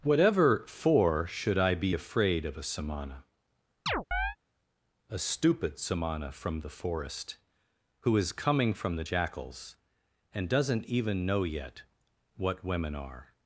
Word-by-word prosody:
"Whatever 170 +5 +6
for 85 - +3
should 100 +2 0
I 95 -1 +4
be 95 0 0
afraid 90 -1 +1
of - - -6
a - - -10
Samana, 70 -3 -6 1.8
a - - -7
stupid 165 0 +1
Samana 80 -5 -3
from 80 +3 -5
the 75 - -11
forest, 80 -2 -6 0.6
who 115 - +3
is 90 -3 0
coming 130 -8 +2
from 85 -3 -3
the 80 - -5
jackals 85 -7 -4 0.6
and 95 -4 -3
doesn't 130 -3 +2
even 110 -7 -1
know 100 0 +2
yet 75 -6 -7 0.5
what 95 0 -3
women 85 -5 -3
are?" 65 -3 -12
90 Hz, 130 wpm, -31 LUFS, 80-110 Hz, 1.8 s, Whatever